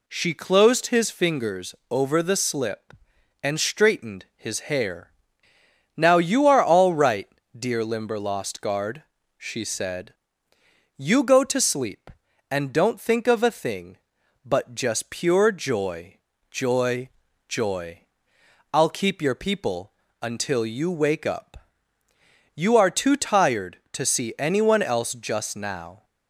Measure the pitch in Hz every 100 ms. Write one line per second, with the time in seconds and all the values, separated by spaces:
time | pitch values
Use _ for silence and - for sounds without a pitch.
0 | _ - 175 151 - 185 220 247 - 240
1 | 214 - 175 151 110 92 90 - _ 127
2 | 135 160 170 196 - 151 113 - _ -
3 | _ _ _ _ 139 156 - - 214 185
4 | 113 95 - _ 117 107 - 143 104 87
5 | - _ _ _ _ _ _ _ _ -
6 | 165 175 170 240 285 269 151 175 185 156
7 | 139 104 - _ _ 117 123 117 113 113
8 | 110 107 101 98 95 - 110 101 104 139
9 | _ _ _ _ - 117 104 - 95 90
10 | 110 _ _ _ _ _ _ _ _ -
11 | 139 254 247 262 277 269 - 143 113 -
12 | - - _ _ _ 139 143 135 202 220
13 | - 233 240 233 240 - 127 95 87 -
14 | _ _ _ _ 123 131 - 117 123 110
15 | - - 170 180 214 180 135 110 95 85
16 | 87 _ _ _ _ - 127 127 123 123
17 | 131 _ _ _ _ - 107 92 85 85
18 | _ _ _ _ _ _ _ 151 160 -
19 | 196 190 143 120 196 196 110 90 98 _
20 | _ _ 117 117 - 127 113 117 170 170
21 | 147 156 107 85 _ - _ _ _ _
22 | _ _ _ _ _ - 190 233 185 -
23 | 277 277 - 202 165 113 92 - _ -
24 | 131 - 113 - 147 196 220 220 170 120
25 | 117 120 110 110 - 107 101 92 85 95
26 | _ _